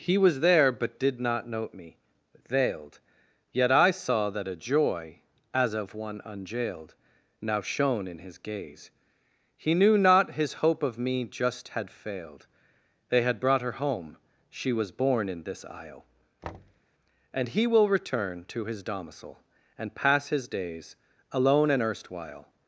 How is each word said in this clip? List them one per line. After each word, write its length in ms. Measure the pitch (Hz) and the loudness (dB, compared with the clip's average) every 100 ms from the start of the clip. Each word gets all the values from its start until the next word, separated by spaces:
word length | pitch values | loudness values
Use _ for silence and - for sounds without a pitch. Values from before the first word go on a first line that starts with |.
"He 160 | - 196 | 2 4
was 220 | 190 135 | 4 6
there, 320 | 170 170 139 | 4 6 4
but 260 | 117 117 - | 2 -4 0
did 220 | 135 123 | -2 0
not 280 | 123 117 113 | -2 -2 -4
note 280 | 113 110 | -6 -6
me, 220 | 95 82 _ _ _ _ - _ | -8 -16 _ _ _ _ -20 _
veiled, 500 | 131 123 85 73 - _ _ _ _ _ | 0 0 -2 -12 -20 _ _ _ _ _
Yet 200 | 123 123 | 0 4
I 200 | 135 185 | 6 4
saw 400 | - - 117 104 | 2 -2 0 0
that 160 | 101 95 | -2 -6
a 80 | |
joy, 640 | 87 - 143 143 87 82 80 _ _ _ | -8 0 2 2 0 -8 -16 _ _ _
as 200 | 131 123 | 0 0
of 200 | 107 98 | -2 -6
one 280 | 107 110 104 | -8 -8 -10
unjailed, 720 | 113 101 95 117 117 85 78 _ _ _ _ _ | -10 -10 -8 -4 -4 -6 -14 _ _ _ _ _
Now 200 | 110 107 | -4 -2
shone 460 | - - 143 117 95 | -4 0 0 0 -4
in 120 | 82 | -10
his 180 | 90 - | -14 -12
gaze; 540 | - 104 78 73 - _ _ _ _ _ _ _ | -8 -8 -8 -14 -20 _ _ _ _ _ _ _
He 180 | 156 | 0
knew 220 | 170 202 214 | 4 4 6
not 380 | 190 185 185 | 6 4 2
his 280 | 139 151 - | -2 -4 2
hope 200 | 156 160 | 2 2
of 160 | 139 110 | -2 -2
me 260 | 123 127 | -2 -2
just 500 | 113 - 123 - - | -4 -2 -2 -2 -8
had 160 | 117 98 | -6 -6
failed! 560 | - 110 98 80 73 _ _ _ _ _ _ _ | -10 -8 -8 -10 -16 _ _ _ _ _ _ _
"They 140 | 123 | 2
had 180 | 120 110 | 2 0
brought 200 | 131 135 | 2 2
her 220 | 123 117 | 0 -4
home: 340 | 143 107 80 - _ _ _ | -2 -2 -6 -18 _ _ _
she 220 | - 131 | -6 -2
was 220 | 113 101 | 0 -2
born 340 | - 135 123 98 | -2 0 0 -2
in 160 | 87 | -6
this 220 | 82 92 | -8 -10
isle; 400 | - 87 82 71 _ _ _ _ - 98 _ _ _ _ _ _ _ | -12 -14 -14 -18 _ _ _ _ -14 -14 _ _ _ _ _ _ _
And 160 | 131 120 | -4 -2
he 180 | 147 233 | 0 4
will 220 | 226 208 | 4 6
return 560 | 196 - 120 98 87 | 2 0 -2 -2 -6
to 200 | 87 117 | -8 -6
his 200 | 107 110 | -4 -6
domicile, 580 | 98 98 82 78 76 69 _ _ _ - | -6 -8 -8 -14 -16 -18 _ _ _ -10
And 200 | 110 - | -10 0
pass 320 | 139 143 - | 2 2 0
his 180 | 147 120 | -4 -2
days 480 | 101 87 82 - - _ _ _ | -6 -6 -8 -14 -20 _ _ _
Alone, 400 | 135 131 147 151 | 2 4 6 4
and 100 | 135 | 2
erstwhile!" 640 | 110 101 - 90 80 71 73 _ | 0 -4 -8 -10 -10 -12 -18 _